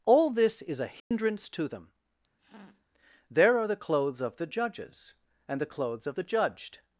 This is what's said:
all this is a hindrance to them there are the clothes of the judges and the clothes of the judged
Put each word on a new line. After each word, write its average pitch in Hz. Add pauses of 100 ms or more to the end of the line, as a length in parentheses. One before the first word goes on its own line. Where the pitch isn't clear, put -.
all 285
this 220
is 143
a 123
hindrance 220
to 156
them 92 (1400)
there 196
are 220
the 208
clothes 139
of 117
the 170
judges - (320)
and 139
the 147
clothes 127
of 139
the 180
judged - (200)